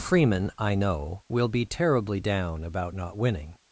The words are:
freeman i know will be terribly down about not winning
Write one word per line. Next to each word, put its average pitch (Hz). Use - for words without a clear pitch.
freeman 107
i 104
know 92
will 120
be 120
terribly 113
down 90
about 87
not 92
winning 87